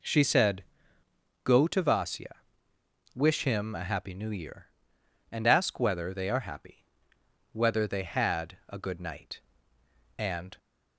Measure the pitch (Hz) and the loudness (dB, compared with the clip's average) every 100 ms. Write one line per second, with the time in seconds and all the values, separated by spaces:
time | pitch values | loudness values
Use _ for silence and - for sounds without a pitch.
0 | - 151 139 135 107 95 - _ _ _ | 2 2 4 4 4 2 -10 _ _ _
1 | _ _ _ _ - 123 156 196 156 104 | _ _ _ _ 4 6 6 2 2 0
2 | 87 - - - _ _ _ _ _ _ | 0 -8 -12 -16 _ _ _ _ _ _
3 | _ 127 151 151 139 110 107 90 90 98 | _ 0 0 2 0 0 -2 -6 -4 -4
4 | - 92 110 101 78 - - _ _ _ | -4 -6 -6 -4 -6 -12 -20 _ _ _
5 | _ _ _ 113 113 156 - - 113 87 | _ _ _ 0 4 4 2 0 0 0
6 | 85 95 95 123 90 73 - _ _ _ | -4 -4 -2 -2 -4 -10 -14 _ _ _
7 | _ _ _ _ _ 110 113 110 107 98 | _ _ _ _ _ 0 0 2 -2 -2
8 | 90 131 107 85 82 92 - 98 95 87 | -2 -2 0 -2 -6 -14 -12 -8 -6 -6
9 | 85 73 _ - _ _ _ _ _ _ | -8 -10 _ -18 _ _ _ _ _ _
10 | _ - 104 87 92 - _ _ _ | _ -6 -4 -4 -8 -16 _ _ _